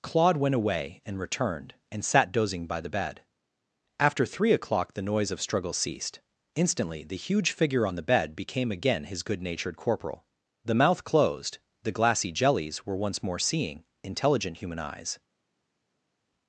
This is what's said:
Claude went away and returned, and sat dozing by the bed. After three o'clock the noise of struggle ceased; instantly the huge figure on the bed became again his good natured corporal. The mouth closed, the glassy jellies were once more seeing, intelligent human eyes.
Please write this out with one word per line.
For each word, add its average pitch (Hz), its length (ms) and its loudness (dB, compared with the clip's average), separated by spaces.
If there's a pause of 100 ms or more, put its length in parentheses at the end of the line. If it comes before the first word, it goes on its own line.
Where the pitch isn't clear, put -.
Claude 165 340 4
went 139 180 4
away 92 500 0
and 98 140 -4
returned, 85 560 -4 (160)
and 104 140 -8
sat 117 260 4
dozing 92 360 0
by 85 120 -4
the 82 100 -8
bed. 85 340 -4 (760)
After 143 280 4
three 220 260 0
o'clock 104 420 0
the 104 80 -4
noise 104 300 0
of 87 100 -4
struggle 87 320 -2
ceased; - 460 -6 (340)
instantly 92 500 0
the 98 120 -6
huge 190 340 0
figure 131 360 2
on 90 100 -2
the 85 80 -6
bed 80 320 2
became 120 340 -4
again 92 360 0
his 90 180 -8
good 95 180 -2
natured 87 340 -4
corporal. - 480 -4 (400)
The 113 140 2
mouth 160 260 4
closed, 85 540 2 (240)
the 110 100 -2
glassy 110 380 2
jellies 85 560 0
were 98 100 -4
once 101 280 -4
more 90 160 -2
seeing, 85 460 -4 (180)
intelligent 98 540 0
human 85 200 -8
eyes. - 400 -8 (1300)